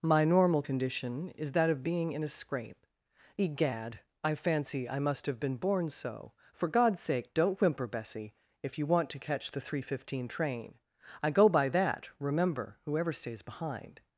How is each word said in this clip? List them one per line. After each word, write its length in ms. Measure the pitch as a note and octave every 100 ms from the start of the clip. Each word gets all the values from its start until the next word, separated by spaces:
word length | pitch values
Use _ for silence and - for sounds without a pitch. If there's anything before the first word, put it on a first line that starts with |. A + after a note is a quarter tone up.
"My 220 | E3 D#3
normal 380 | D#3 F3+ F3+ D#3
condition 680 | C#3+ C3 C3 - B2 B2 F3+
is 220 | - D3+
that 160 | E3 E3
of 140 | C#3+
being 300 | B2+ F3 E3
in 100 | D3+
a 60 | D3+
scrape. 580 | - - C3 A2 - _ _ _ _ - -
Egad! 640 | F#3 D3 D3+ A2+ A2+ A2+ _ _
I 120 | D#3
fancy 540 | D#3 F3 D#3 C#3+ C3+ B2
I 100 | C#3
must 280 | C#3+ C#3 -
have 120 | A#2
been 180 | C3+ B2+
born 320 | F#3+ G3 E3
so. 440 | - B2 A2 - _ _
For 160 | - E3
God's 320 | A#3 A#3+ F#3
sake 320 | - B2+ -
don't 280 | - F3+ F#3+
whimper, 260 | F3+ D3 A#2+
Bessie, 460 | A#2 A2 A2 G#2+ _ _ _
if 160 | C3 -
you 80 | D3
want 240 | E3+ D3
to 80 | C#3
catch 320 | - C#3+ -
the 100 | C#3
three 200 | - C#3+
fifteen 480 | B2+ C3 - C3 B2
train! 500 | - D#3 A#2+ A2 - _ _ - -
I 100 | D3+
go 180 | D3 G#3
by 200 | E3 C#3
that, 420 | E3+ F3+ - - _
remember, 580 | C#3 D3+ F3+ B2+ G#2 -
whoever 260 | - D3+ E3+
stays 300 | C#3+ B2+ A2+
behind. 580 | - - D#3+ A#2 - - _